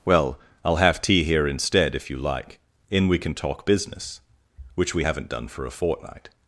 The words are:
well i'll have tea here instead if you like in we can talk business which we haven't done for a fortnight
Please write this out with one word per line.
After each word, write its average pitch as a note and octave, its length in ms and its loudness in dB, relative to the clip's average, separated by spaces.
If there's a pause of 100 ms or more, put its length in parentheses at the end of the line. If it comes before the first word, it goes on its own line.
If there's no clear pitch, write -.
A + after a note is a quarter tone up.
well D#2 340 2 (240)
i'll E2 140 2
have F2 240 4
tea F#2 220 4
here D2+ 240 2
instead C#2 480 0
if - 140 -8
you C2+ 80 -8
like C2 420 -6 (300)
in F#2+ 180 2
we F2+ 100 4
can E2 160 -4
talk - 320 -6
business - 560 -2 (540)
which F2+ 200 -2
we E2 80 2
haven't D2 280 -2
done A#1+ 180 -8
for - 180 -10
a B1 60 -8
fortnight - 580 -6 (180)